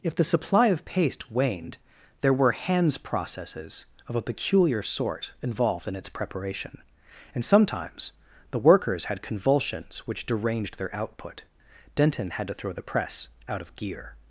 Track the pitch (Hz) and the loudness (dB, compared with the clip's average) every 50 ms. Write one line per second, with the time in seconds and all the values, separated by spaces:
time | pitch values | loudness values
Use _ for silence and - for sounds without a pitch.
0 | - 170 - - 160 - - 160 - - 196 202 247 220 180 156 - - - 185 | -4 -2 2 2 2 2 2 0 0 2 4 4 6 4 2 0 -4 -4 0 0
1 | 175 131 - - - - 110 120 139 127 98 85 82 85 - - _ _ _ _ | 0 0 0 -4 -12 -4 -2 0 0 0 -2 -4 -8 -12 -14 -14 _ _ _ _
2 | - _ _ _ - 139 135 127 135 123 113 - - - 180 180 175 156 135 - | -20 _ _ _ 2 2 4 4 4 2 2 0 -2 0 2 4 4 2 2 0
3 | - - - 98 87 - - - 87 - - 80 80 80 - - - - - - | -4 -4 -4 -4 -2 -4 -6 -6 -6 -8 -8 -8 -8 -4 -4 -6 -6 -8 -20 -20
4 | - - 117 120 - - 110 - - - 196 196 180 160 120 107 98 - - - | -12 -4 -4 -4 -2 -4 -6 -6 -2 4 4 6 6 6 2 0 -2 -4 -4 -2
5 | 131 104 80 - - - - - - 127 113 107 123 110 92 87 - 104 95 95 | -2 -4 -4 -6 -10 -14 -10 -6 -6 -6 0 2 2 2 2 0 -4 -8 -8 -8
6 | - - - - 104 - - 92 95 95 95 - - - - - - _ _ _ | -10 -10 -8 -8 -8 -6 -6 -6 -6 -6 -6 -6 -8 -10 -14 -18 -20 _ _ _
7 | _ - - - - - - 123 117 - 196 214 220 - - 90 82 - - - | _ -20 -20 -20 -20 -8 -6 -2 4 6 6 6 6 4 2 -6 -8 -10 -2 -2
8 | - - - _ _ _ - - - - - 117 110 151 185 190 - 120 95 87 | -2 -2 -2 _ _ _ -20 -20 -16 -6 -6 4 8 8 8 8 6 -2 -4 -4
9 | - - 104 98 - - 110 101 - 131 139 143 - - - 82 - - - - | -4 -6 -6 -8 -4 -6 -6 0 2 2 2 2 2 -2 -6 -8 -10 -8 -10 -8
10 | - - 107 - - - 120 107 104 113 117 113 104 95 - - 95 - - 104 | -6 -6 -8 -6 -2 -2 -2 0 0 -2 -2 -2 -6 -6 -6 -8 -8 -8 -6 -6
11 | 110 - - - - 85 - - - _ _ _ _ - - - - - - - | -8 -8 -10 -14 -16 -14 -14 -16 -20 _ _ _ _ -20 -20 -20 -20 -6 2 2
12 | 147 156 - - 104 87 - - 104 95 98 - - 101 87 - - - - 123 | 4 4 2 0 -6 -6 -4 -6 -6 -6 -6 -8 -8 -8 -8 -8 -12 -2 -2 -2
13 | 95 - - - - - - _ - - 110 95 90 - - - 107 98 85 - | 0 2 0 0 -2 -2 -10 _ -10 -8 -8 -8 -8 -12 -10 -10 -8 -8 -8 -10
14 | - - - - - - | -12 -16 -18 -20 -20 -20